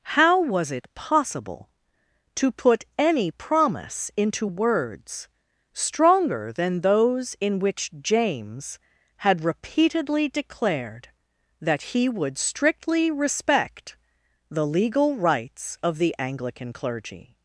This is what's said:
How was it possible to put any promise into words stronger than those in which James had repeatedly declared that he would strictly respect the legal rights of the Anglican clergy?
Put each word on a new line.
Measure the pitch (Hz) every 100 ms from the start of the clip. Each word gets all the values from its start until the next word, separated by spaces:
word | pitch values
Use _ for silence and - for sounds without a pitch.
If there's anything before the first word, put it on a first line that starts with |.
How | - - 330 370
was | 320 185 147
it | 127 -
possible | - - 302 277 135 104 82 - _ _ _ _ _ _
to | - 269
put | - 254 226 - -
any | 302 311 175
promise | - - 311 302 127 78 - - -
into | 208 -
words | 208 175 226 208 120 85 - - - _ _ _ _
stronger | - - - 330 381 320 123 107
than | 117 180 180
those | 190 208 233 254 247 -
in | 202 196
which | 196 - - 147
James | - 220 226 131 104 117 - - _ _ _ _
had | 208 180
repeatedly | 160 - - - 320 330 294 294 294
declared | 294 - - 214 147 120 117 - _ _ _ _ _
that | 156 147 -
he | 240 254
would | 220 139 135
strictly | - - 294 - - 330 320
respect | 285 285 - - 269 - - - - _ _ _ _ _
the | 156
legal | 151 160 226 269 294
rights | 269 175 135 117 - - -
of | 175 151
the | 165 -
Anglican | 131 135 123 - 120
clergy? | 117 131 117 - 87 - _